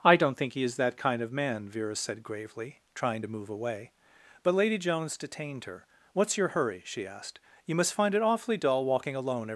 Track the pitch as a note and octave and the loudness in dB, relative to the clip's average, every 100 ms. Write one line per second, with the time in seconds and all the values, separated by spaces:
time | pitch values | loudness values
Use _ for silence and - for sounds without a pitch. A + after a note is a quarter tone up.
0 | F3+ F3 D3+ B2+ C3 C3+ B2+ A#2+ B2 - | 8 8 6 2 -4 0 -2 2 0 2
1 | C#3 A#2+ A#2 C3+ C#3+ A2 G2+ A2 G#2+ G#2+ | 0 0 -2 -2 -2 -2 -6 -6 -4 -4
2 | - G#2+ A2 G#2+ G#2+ - A#2+ - _ - | -6 -8 -8 -10 -10 -10 -12 -12 _ -4
3 | B2+ A2+ G#2+ A2 G#2 G#2 A#2+ G#2+ A#2+ _ | -2 -2 -6 -8 -8 -6 -4 -6 -10 _
4 | _ - - - F3+ F#3+ G#3+ G#3+ F3 E3 | _ -20 -20 -2 2 4 2 2 0 -2
5 | D#3 - D3 - D3 C3+ G#2+ F2+ - _ | -2 -8 -10 -8 -8 -8 -10 -14 -18 _
6 | _ F#3 G#3 - F3+ E3+ B2 F2+ - A#2 | _ 0 2 2 0 2 0 -2 -10 -8
7 | F#2+ G2+ - - _ - - E3 E3+ - | -8 -10 -16 -18 _ -16 -4 0 0 2
8 | G#3 G3+ A3 A3+ - G#3+ C#3+ C3 C3+ C3 | 2 4 2 2 0 0 2 2 2 0
9 | - C3+ C3 B2 A2 | 0 -4 -2 -2 -4